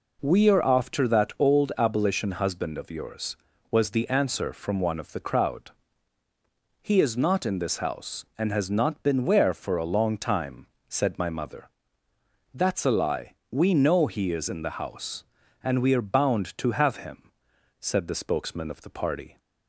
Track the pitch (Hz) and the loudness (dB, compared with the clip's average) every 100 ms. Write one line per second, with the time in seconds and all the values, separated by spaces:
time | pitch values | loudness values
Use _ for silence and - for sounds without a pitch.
0 | _ _ 139 196 208 196 - 131 - - | _ _ 2 4 6 4 4 2 2 -2
1 | 123 113 104 - 139 147 143 - 113 110 | 2 4 2 2 4 4 2 0 0 2
2 | 104 - 101 90 95 90 85 78 76 80 | 0 0 -4 -2 -2 -2 -6 -6 -8 -8
3 | 62 - - - _ _ _ 113 107 113 | -8 -10 -12 -12 _ _ _ 0 2 -2
4 | 117 131 139 - 73 - - 98 90 80 | 0 0 0 -2 -4 -4 -4 0 0 -2
5 | 80 - - 127 87 58 - _ _ _ | -6 -8 -2 0 0 -4 -18 _ _ _
6 | _ _ _ _ _ _ _ _ - 202 | _ _ _ _ _ _ _ _ 2 4
7 | 139 110 156 190 110 95 85 - 80 - | 4 2 0 0 0 -2 -4 -4 -6 -6
8 | - - - - 110 104 95 104 135 156 | -10 -14 -16 -6 -2 -2 -2 0 0 0
9 | 147 135 127 208 104 85 - 87 82 101 | 0 0 2 4 2 0 -2 -2 0 0
10 | 110 107 - 95 71 64 - _ _ - | 0 -2 -2 -2 -2 -12 -20 _ _ -4
11 | 101 87 87 80 73 - - _ _ _ | -4 -2 -4 -4 -8 -10 -18 _ _ _
12 | _ _ _ _ _ 127 185 - 139 107 | _ _ _ _ _ -2 -2 0 0 2
13 | 78 69 60 _ _ 127 185 170 139 180 | 2 -2 -6 _ _ 0 4 6 6 4
14 | 135 104 95 82 80 87 78 - 67 - | 2 0 -2 -2 -4 -6 -6 -6 -10 -8
15 | - - _ _ _ _ 131 127 131 127 | -12 -12 _ _ _ _ -2 0 2 2
16 | 104 131 143 113 95 - 123 104 147 - | 2 2 2 0 -2 -4 -2 2 0 0
17 | - 69 _ _ _ _ _ _ - 101 | -14 -14 _ _ _ _ _ _ -2 -2
18 | 85 82 - 82 - 85 78 73 - - | -2 -8 -2 -2 -2 -8 -8 -8 -12 -6
19 | 85 71 69 _ _ _ | -4 -4 -10 _ _ _